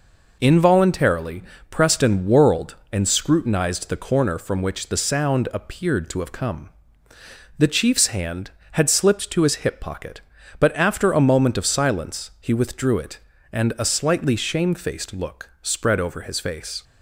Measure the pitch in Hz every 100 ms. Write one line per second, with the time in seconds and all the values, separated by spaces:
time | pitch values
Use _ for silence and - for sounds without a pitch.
0 | _ _ _ _ 127 165 175 185 190 -
1 | 127 85 82 87 - - - - 160 -
2 | 127 98 92 131 139 85 - - _ 101
3 | 98 - - 160 123 98 90 90 - 90
4 | - 131 120 82 - 95 95 - - 110
5 | - 143 147 131 113 104 - - 180 113
6 | 80 92 85 - 127 78 71 - _ _
7 | _ - - - - - 151 - 233 254
8 | - 104 82 87 104 - - - 147 -
9 | 196 202 - - 151 - - - - 73
10 | - - - - - - 151 147 180 -
11 | - 156 131 131 131 110 - - 139 95
12 | 78 - - - - 117 120 - 131 101
13 | - - _ _ _ 110 113 - 113 -
14 | 147 175 147 113 - 160 180 170 - 82
15 | - 95 82 - - _ - - 117 98
16 | 87 80 - - - 78 - - - _